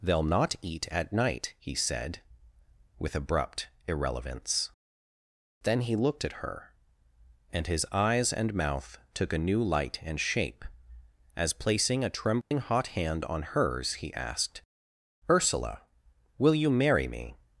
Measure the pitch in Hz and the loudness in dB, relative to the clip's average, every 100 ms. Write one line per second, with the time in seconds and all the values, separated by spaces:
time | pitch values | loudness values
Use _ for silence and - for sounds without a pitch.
0 | 90 82 78 90 160 - 90 80 - 85 | 2 2 2 2 0 -2 -8 -8 -4 -4
1 | 80 104 127 60 - - - 69 - 62 | -2 0 0 -2 -10 -10 -8 -4 -2 -4
2 | 67 - _ - - - - - - - | -6 -10 _ -20 -20 -20 -20 -20 -20 -6
3 | 76 76 69 82 - - - _ - 78 | -4 -4 0 0 0 -6 -12 _ -4 -2
4 | 69 62 64 62 - - - _ _ _ | -2 -2 -6 -10 -4 -2 -2 _ _ _
5 | _ _ _ _ _ _ - 123 117 110 | _ _ _ _ _ _ 0 2 2 2
6 | 135 - - - - - - _ _ _ | 2 0 -8 -6 -10 -10 -14 _ _ _
7 | _ _ - - _ 87 82 80 - 98 | _ _ -20 -20 _ -4 0 -2 0 0
8 | 107 120 123 - 113 101 73 69 - - | 2 2 0 0 -2 0 0 -2 -6 -20
9 | _ - 95 80 85 107 107 76 65 - | _ -4 0 0 2 2 2 0 0 -6
10 | 80 76 - 120 73 - - - - - | -6 -4 -2 0 -2 -6 -16 -16 -20 -20
11 | - _ _ - 82 - - 107 - 131 | -20 _ _ -2 -2 0 2 2 2 2
12 | 120 - 113 113 - 143 - 120 - - | 0 0 2 2 2 -2 2 0 0 -2
13 | 80 80 - 80 78 151 82 64 65 - | 0 0 -2 -4 -2 2 2 0 -4 -6
14 | 80 - 120 - - - _ _ _ _ | -6 -6 -6 -4 -6 -6 _ _ _ _
15 | _ _ - 175 - 69 58 53 _ _ | _ _ 4 4 4 0 -4 -8 _ _
16 | - _ _ - 139 156 151 127 143 110 | -20 _ _ 4 4 6 4 4 6 4
17 | 64 82 62 - _ _ | 2 -6 -10 -14 _ _